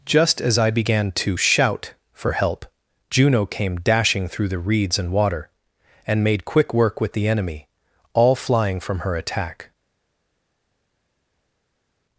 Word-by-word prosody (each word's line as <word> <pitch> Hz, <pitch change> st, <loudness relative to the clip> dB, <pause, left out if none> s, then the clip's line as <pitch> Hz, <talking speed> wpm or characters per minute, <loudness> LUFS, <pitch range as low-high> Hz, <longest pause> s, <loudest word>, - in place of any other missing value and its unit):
"Just 160 Hz, +3 st, +3 dB
as 120 Hz, -2 st, +2 dB
I 110 Hz, -1 st, +3 dB
began 110 Hz, -3 st, 0 dB
to 95 Hz, -1 st, -2 dB
shout -, -, +2 dB, 0.2 s
for -, -, -4 dB
help, -, -, -2 dB, 0.4 s
Juno 130 Hz, -6 st, +4 dB
came 95 Hz, -3 st, -5 dB
dashing 105 Hz, -1 st, +2 dB
through 105 Hz, +2 st, -4 dB
the 95 Hz, -1 st, -5 dB
reeds 100 Hz, 0 st, 0 dB
and 90 Hz, -2 st, -5 dB
water, 100 Hz, +1 st, -1 dB, 0.6 s
and 110 Hz, 0 st, 0 dB
made 105 Hz, -5 st, 0 dB
quick 155 Hz, -5 st, +1 dB
work 115 Hz, -2 st, +1 dB
with 110 Hz, -2 st, -3 dB
the 105 Hz, -1 st, -1 dB
enemy, 85 Hz, -9 st, -3 dB, 0.5 s
all 120 Hz, +3 st, +5 dB
flying 110 Hz, -8 st, -1 dB
from 95 Hz, 0 st, -6 dB
her 90 Hz, -2 st, -4 dB
attack. 80 Hz, -, -7 dB
105 Hz, 140 wpm, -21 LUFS, 95-115 Hz, 0.6 s, all